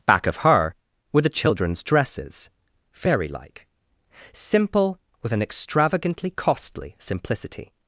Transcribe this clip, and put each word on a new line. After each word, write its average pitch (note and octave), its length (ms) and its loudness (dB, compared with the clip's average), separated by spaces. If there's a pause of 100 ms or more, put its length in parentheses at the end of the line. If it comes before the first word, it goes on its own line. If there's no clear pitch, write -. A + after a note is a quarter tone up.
Back F#2+ 220 4
of E2 100 -2
her G2+ 380 2 (360)
were D3 100 4
the D3+ 80 0
children's F#2+ 540 0
dresses, - 680 0 (420)
fairy A#2 360 0
like, C2+ 400 -14 (680)
simple G3+ 680 0 (220)
with A2+ 100 -4
an G#2+ 100 0
extravagantly E3 880 -2
costly - 720 -4
simplicity. - 760 -6 (140)